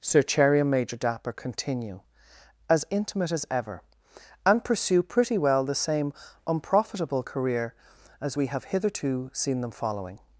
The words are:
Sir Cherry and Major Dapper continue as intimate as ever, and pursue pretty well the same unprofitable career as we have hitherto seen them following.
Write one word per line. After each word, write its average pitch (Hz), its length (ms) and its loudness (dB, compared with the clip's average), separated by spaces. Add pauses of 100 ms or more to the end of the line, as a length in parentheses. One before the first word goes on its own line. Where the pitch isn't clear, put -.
Sir 147 200 4
Cherry 147 360 4
and 143 120 2
Major 127 260 -2
Dapper 117 340 -4
continue 117 720 -6 (680)
as 160 200 4
intimate 196 420 -2
as 160 180 -2
ever, 110 320 -4 (640)
and 220 180 4
pursue 185 380 2
pretty 240 340 2
well 135 280 4
the 139 100 -2
same 147 400 -2 (320)
unprofitable 165 760 0
career 123 540 -2 (460)
as 139 180 -4
we 139 120 0
have 127 160 -4
hitherto 143 680 -2
seen 131 300 -2
them 120 80 -4
following. 104 500 -6 (200)